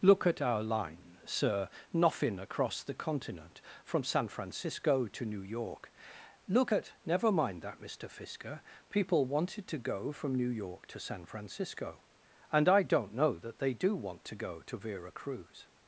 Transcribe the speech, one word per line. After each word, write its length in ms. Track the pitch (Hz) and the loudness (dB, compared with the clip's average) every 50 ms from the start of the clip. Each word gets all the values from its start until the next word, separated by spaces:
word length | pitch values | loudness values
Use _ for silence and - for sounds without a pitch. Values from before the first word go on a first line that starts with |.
| - | 10
Look 220 | 185 196 190 - | 8 8 8 6
at 160 | 180 165 - | 2 2 2
our 220 | 147 123 117 107 110 | 0 2 2 0 0
line, 560 | 110 113 110 95 78 80 87 - - - - - | 0 0 0 -2 -4 -8 -12 -18 -20 -20 -18 -12
sir, 440 | - - - 147 120 104 101 95 - - - - _ - | -8 -2 0 2 2 2 0 -2 -4 -8 -18 -12 _ 2
noffin 480 | 165 175 160 - - 156 123 101 92 | 4 4 4 4 2 0 0 0 -2
across 400 | 98 - - - 131 113 - - | -6 -6 0 0 0 0 0 -6
the 140 | - - 123 | -8 -8 -8
continent, 640 | - - 165 151 135 - - 101 80 80 87 - - - - - - - | -4 -4 -2 -2 -2 -4 -6 -10 -10 -12 -16 -20 -20 -20 -20 -20 -20 -8
from 200 | - - 151 127 | -2 -2 0 0
San 260 | - - 147 120 107 | 2 2 2 0 0
Francisco 760 | - - 101 92 - - - 165 - - - 156 139 135 123 | -4 -6 -8 -6 -8 -6 -6 -6 -6 0 2 2 4 4 2
to 200 | 104 - - 127 | -2 -4 -6 -4
New 160 | 110 107 101 95 | -4 -4 -6 -6
York. 500 | 95 107 120 117 95 80 - - - _ - - - - - - - - _ _ | -6 -6 -6 -4 -6 -6 -10 -14 -20 _ -20 -20 -18 -18 -18 -20 -20 -20 _ _
Look 260 | - 185 247 254 - | 2 4 4 4 4
at" 220 | 220 175 - - - _ _ | 2 0 0 -4 -20 _ _
"Never 280 | 156 165 185 226 226 202 | 0 0 4 4 4 4
mind 300 | 170 139 107 92 85 - | 4 2 2 -2 -6 -8
that, 180 | 101 - - | -10 -10 -10
Mister 260 | 104 104 - - - | -12 -14 -10 -10 -12
Fisker. 540 | 101 - - 101 - - - - 113 147 156 - - - - _ | -12 -10 -12 -12 -12 -12 -10 -8 -8 -10 -10 -12 -18 -20 -20 _
People 380 | _ - 208 185 - 180 156 135 | _ 0 0 2 4 4 4 4
wanted 420 | 127 139 151 175 180 - - 185 | 4 2 0 0 0 -4 -10 -8
to 100 | - - | -6 -6
go 360 | 135 117 127 107 98 107 143 147 | -4 -2 -2 -2 0 -2 -4 -4
from 220 | - - 139 131 | -2 -2 0 2
New 120 | 127 123 | 2 2
York 400 | 123 120 110 101 92 90 - - | 0 0 -2 -4 -6 -8 -10 -14
to 140 | - - 104 | -14 -12 -12
San 240 | - - 117 92 87 | -8 -6 -8 -8 -8
Francisco, 800 | - - 107 104 101 - - 190 - - - 131 90 82 - _ _ _ _ _ _ - - - - | -10 -10 -10 -10 -10 -6 -6 -6 -6 -6 -8 -8 -8 -8 -12 _ _ _ _ _ _ -20 -20 -6 2
and 200 | - 151 151 170 | 4 6 8 8
I 120 | 185 202 | 8 6
don't 300 | 180 127 170 143 107 98 | 6 4 2 2 2 0
know 220 | 104 120 151 147 98 85 | 0 2 2 2 2 0
that 180 | 95 113 - - | -6 -10 -6 -2
they 140 | 139 135 123 | -2 -2 0
do 200 | 110 180 196 220 | 2 0 0 0
want 300 | 156 104 95 87 - _ | 0 -4 -6 -8 -8 _
to 140 | - 110 | -12 -8
go 240 | 101 113 92 85 82 | -8 -6 -8 -8 -10
to 160 | 85 - - | -8 -8 -8
Vera 340 | 101 98 113 101 92 87 90 | -6 -6 -6 -6 -6 -8 -10
Cruz. 560 | - - - 143 131 104 82 - - - - _ _ _ _ | -12 -10 -8 -8 -8 -8 -10 -14 -18 -20 -20 _ _ _ _